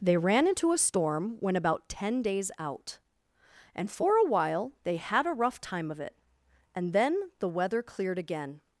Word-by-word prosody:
They 175 -2 +4
ran 205 - +5
into 340 -3 +3
a 345 - +2
storm 180 - +2
when 190 -2 0
about 170 -3 0
ten 225 +6 -3
days 195 -2 -1
out, - - -8 0.8
and - - -5
for 395 +6 +3
a 450 - +7
while 170 - 0
they 175 -1 -1
had 235 - +1
a 340 - 0
rough 245 -3 -1
time 170 -4 -6
of 155 - -10
it, 145 - -9 0.6
and 180 -1 -4
then 255 - +3 0.2
the 195 - -1
weather 185 +7 -1
cleared 190 -5 -5
again. 150 -5 -7
195 Hz, 185 wpm, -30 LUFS, 170-245 Hz, 0.8 s, a